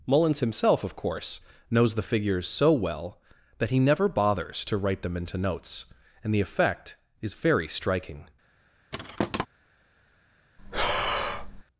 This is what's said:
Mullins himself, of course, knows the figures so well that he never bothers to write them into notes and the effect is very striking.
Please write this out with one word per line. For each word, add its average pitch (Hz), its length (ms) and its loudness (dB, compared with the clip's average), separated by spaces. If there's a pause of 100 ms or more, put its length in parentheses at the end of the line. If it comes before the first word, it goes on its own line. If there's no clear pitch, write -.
Mullins 151 320 4
himself, 147 440 2
of 92 120 -6
course, - 460 -4 (280)
knows 117 260 4
the 110 60 0
figures 101 460 0
so 156 260 4
well 85 480 -4 (380)
that 110 100 0
he 131 100 2
never 147 280 4
bothers 101 580 0
to 107 120 -2
write 98 260 -2
them 90 120 -4
into 87 220 -6
notes - 560 -4 (300)
and 107 100 0
the 104 80 4
effect - 540 -2 (260)
is 107 120 -6
very 117 340 2
striking. 85 640 -4 (3500)